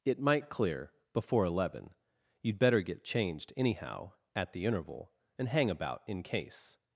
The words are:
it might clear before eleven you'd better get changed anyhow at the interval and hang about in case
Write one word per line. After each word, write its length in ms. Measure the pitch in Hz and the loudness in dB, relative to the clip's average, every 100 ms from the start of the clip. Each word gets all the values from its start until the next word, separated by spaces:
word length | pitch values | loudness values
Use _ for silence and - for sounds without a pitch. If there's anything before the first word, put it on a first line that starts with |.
it 160 | - 120 | 2 2
might 300 | 139 147 - | 4 2 0
clear 440 | - 98 69 73 _ _ | 0 0 0 -8 _ _
before 320 | 117 - 120 | -4 2 2
eleven 480 | 90 87 87 64 50 - _ _ _ _ | 4 2 -2 -4 -14 -20 _ _ _ _
you'd 180 | 117 104 | -4 4
better 220 | 123 117 | 6 6
get 220 | 87 85 | 2 -8
changed 500 | - 120 95 78 - | -4 -2 -2 -4 -10
anyhow 580 | - 127 101 64 50 95 _ _ | 0 0 0 -6 -8 -12 _ _
at 180 | 104 92 | -6 -4
the 120 | 90 | -2
interval 460 | 101 104 73 65 - _ _ - | 0 0 -4 -12 -14 _ _ -6
and 100 | 127 | -2
hang 220 | 151 123 | 2 2
about 320 | 82 73 64 - | 0 -4 -6 -6
in 160 | 95 | -8
case 540 | - 107 - - - - _ | -4 -6 -6 -16 -18 -20 _